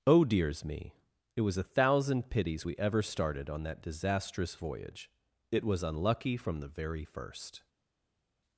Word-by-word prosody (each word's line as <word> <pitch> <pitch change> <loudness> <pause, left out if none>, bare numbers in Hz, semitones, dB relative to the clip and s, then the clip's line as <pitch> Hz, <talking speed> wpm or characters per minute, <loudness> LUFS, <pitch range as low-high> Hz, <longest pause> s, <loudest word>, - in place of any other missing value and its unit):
Oh 165 +4 +11
dears 90 - +1
me! - - -8 0.4
It - - +1
was 100 -4 +1
a 95 - +1
thousand 135 +2 +4
pities 85 -7 -1
we 85 - -5
ever 105 +2 +3
started 80 -10 -2
on 75 +1 -5
that 80 0 -7
disastrous 95 +4 -2
voyage. - - -9 0.4
It - - +2
was 95 -5 +1
unlucky 110 - +1
from 90 -11 -4
the 70 - -9
very 80 0 -5
first!" 75 - -11
95 Hz, 155 wpm, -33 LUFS, 80-115 Hz, 0.4 s, Oh